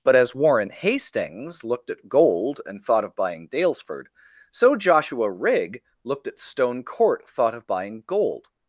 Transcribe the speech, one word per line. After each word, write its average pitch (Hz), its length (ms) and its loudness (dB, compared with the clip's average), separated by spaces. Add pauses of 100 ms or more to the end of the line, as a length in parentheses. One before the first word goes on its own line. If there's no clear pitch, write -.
But 131 120 6
as 127 200 4
Warren 127 340 2
Hastings 135 920 -4
looked 117 260 -6
at - 180 -10
gold 131 580 2
and 101 140 -12
thought 110 240 0
of 92 120 -10
buying 85 340 -6
Daylesford, 131 560 -4 (460)
so 262 240 4
Joshua 156 560 2
Rigg 98 500 -2 (220)
looked 139 240 -6
at - 120 -10
Stone 123 440 -2
Court - 440 0
thought 117 280 0
of 117 120 -16
buying 104 400 -6
gold. 160 440 -2 (180)